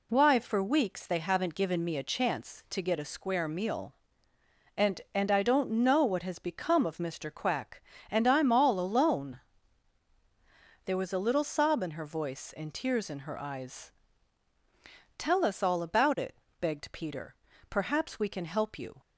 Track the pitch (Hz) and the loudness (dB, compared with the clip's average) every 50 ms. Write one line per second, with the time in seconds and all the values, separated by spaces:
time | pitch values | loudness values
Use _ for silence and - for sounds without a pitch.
0 | _ _ 226 262 294 302 269 233 - - - 202 190 202 269 311 247 185 _ - | _ _ 4 6 6 6 6 4 2 0 -2 -2 0 2 2 2 2 0 _ -10
1 | - - 180 165 160 190 190 185 185 175 151 - 196 180 180 170 170 170 160 139 | -4 -4 -2 -2 0 0 0 2 0 -2 0 -2 0 0 0 -2 0 -2 -2 -4
2 | 131 - - - 254 233 156 113 - - - - _ _ - 202 175 180 175 147 | -4 -4 -2 0 0 0 0 -2 -6 -12 -16 -18 _ _ -6 -4 -2 -2 -2 -2
3 | 147 - - - - 190 190 180 165 151 156 175 214 220 139 92 95 - _ _ | -2 -8 -10 -8 -4 -2 -2 -2 -2 -2 -2 -4 -2 -2 -4 -4 -6 -10 _ _
4 | _ _ _ _ _ _ _ _ _ _ _ _ _ _ _ - 208 202 190 - | _ _ _ _ _ _ _ _ _ _ _ _ _ _ _ 0 0 0 0 -4
5 | - _ - 196 202 196 202 202 196 233 254 285 254 - 220 226 240 254 269 311 | -12 _ -2 -2 2 4 2 4 4 4 2 2 2 0 0 2 4 4 4 4
6 | 302 220 190 175 170 185 175 - - 180 - - - - 339 330 226 165 - - | 4 2 2 -2 -2 -6 -8 -6 -8 -8 -8 -6 0 2 4 4 4 2 0 -2
7 | 170 170 - - - 156 _ - - 196 160 139 113 _ - - _ - - - | -4 -4 -4 -6 -10 -10 _ -4 -2 -2 0 -2 -4 _ -18 -20 _ -20 -20 -20
8 | - - - 220 226 247 269 302 302 254 233 247 285 277 208 185 180 185 208 247 | -12 -2 -2 2 4 4 4 4 4 6 6 6 6 4 4 2 -2 2 4 4
9 | 302 330 233 143 139 139 131 - _ _ _ _ _ _ _ _ _ _ _ _ | 4 4 2 0 -2 -8 -10 -14 _ _ _ _ _ _ _ _ _ _ _ _
10 | _ _ _ _ _ _ _ _ _ _ _ _ - - _ _ _ - 190 185 | _ _ _ _ _ _ _ _ _ _ _ _ -20 -20 _ _ _ -4 -2 -2
11 | 190 175 196 185 196 226 254 285 294 - - - 294 311 311 247 190 170 151 165 | -2 -2 -2 0 0 2 2 2 0 0 0 2 2 2 2 0 0 -4 -4 -8
12 | 156 147 160 160 151 139 131 - - - - - 156 151 - - - 254 254 233 | -8 -6 -4 -4 -4 -4 -6 -8 -12 -14 -10 -10 -10 -10 -10 -6 -2 0 0 0
13 | 196 - 147 143 135 156 143 - 139 143 139 131 131 127 - - - - _ _ | -2 -4 -10 -10 -8 -8 -8 -8 -8 -8 -8 -8 -10 -10 -12 -16 -18 -18 _ _
14 | _ _ _ _ _ _ _ _ _ _ _ _ _ _ _ _ _ - - - | _ _ _ _ _ _ _ _ _ _ _ _ _ _ _ _ _ -20 -20 -20
15 | _ _ _ - - 285 349 392 349 220 190 - 202 180 180 170 170 165 - 220 | _ _ _ -8 0 2 2 4 4 0 0 0 0 0 0 0 -2 0 2 2
16 | 262 302 277 - 127 - _ _ _ _ _ _ - 165 156 147 - - - - | 4 4 2 0 -4 -6 _ _ _ _ _ _ -4 -2 -2 -4 -10 -16 -10 -8
17 | 165 151 139 135 - - _ _ _ _ _ - - _ - 208 180 - 269 - | -8 -8 -6 -8 -12 -12 _ _ _ _ _ -20 -18 _ -2 -2 0 0 -2 -2
18 | 311 - - - 214 196 - 190 170 156 170 214 214 214 - - 123 - - - | -2 -4 -4 -4 -4 -4 -2 -6 -8 -2 -2 -2 -2 -2 -4 -10 -10 -10 -12 -16
19 | _ _ _ | _ _ _